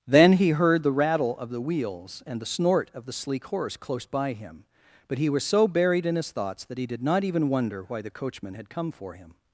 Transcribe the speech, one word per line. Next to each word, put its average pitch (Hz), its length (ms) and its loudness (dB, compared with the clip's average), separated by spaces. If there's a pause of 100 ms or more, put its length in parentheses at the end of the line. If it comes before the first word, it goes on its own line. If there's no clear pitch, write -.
Then 160 260 10
he 185 180 4
heard 165 320 4
the 143 80 2
rattle 143 460 0
of 120 120 -10
the 120 120 -6
wheels 110 640 -6
and 120 160 -8
the 110 40 -10
snort 175 480 0
of 120 120 -14
the 127 80 -12
sleek 135 320 -8
horse 165 320 -6
close - 280 -6
by 139 280 -4
him. 95 320 -14 (420)
But 131 100 -4
he 151 120 0
was 139 140 0
so 214 240 4
buried 175 380 2
in 170 100 0
his 165 160 -4
thoughts 98 340 -6
that 123 120 -12
he 127 80 -4
did 120 180 -8
not 175 200 0
even 170 260 0
wonder 110 340 -2
why 110 180 -8
the 104 80 -10
coachman 107 460 -10
had 104 160 -16
come 165 220 -6
for 92 220 -14
him. 82 200 -20 (200)